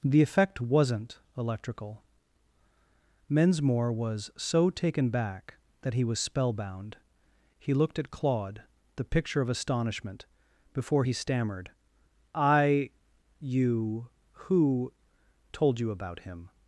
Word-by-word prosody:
The 145 Hz, +2 st, +7 dB
effect 195 Hz, +4 st, +3 dB
wasn't 120 Hz, -3 st, +1 dB, 0.2 s
electrical. 110 Hz, -2 st, -7 dB, 1.3 s
Mensmore 145 Hz, -7 st, +4 dB
was 110 Hz, -2 st, -4 dB
so 165 Hz, +2 st, +3 dB
taken 160 Hz, -7 st, 0 dB
back 110 Hz, -6 st, -4 dB, 0.3 s
that 130 Hz, -, -3 dB
he 125 Hz, +1 st, +2 dB
was 115 Hz, -2 st, -1 dB
spellbound. 105 Hz, -7 st, -3 dB, 0.6 s
He 140 Hz, -, -1 dB
looked 155 Hz, +3 st, +2 dB
at 150 Hz, -, -5 dB
Claude, 110 Hz, -7 st, -2 dB, 0.3 s
the 135 Hz, -, -4 dB
picture 155 Hz, 0 st, 0 dB
of 125 Hz, -, -2 dB
astonishment, 115 Hz, -5 st, -3 dB, 0.5 s
before 135 Hz, +2 st, +1 dB
he 130 Hz, -1 st, +1 dB
stammered: 110 Hz, -8 st, -3 dB, 0.6 s
"I 145 Hz, -2 st, +5 dB, 0.5 s
you 120 Hz, -4 st, -1 dB, 0.2 s
who 140 Hz, -9 st, +1 dB, 0.6 s
told 140 Hz, -6 st, +2 dB
you 115 Hz, -2 st, -1 dB
about 95 Hz, -4 st, -9 dB
him?" 90 Hz, -1 st, -15 dB
125 Hz, 110 wpm, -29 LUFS, 110-145 Hz, 1.3 s, The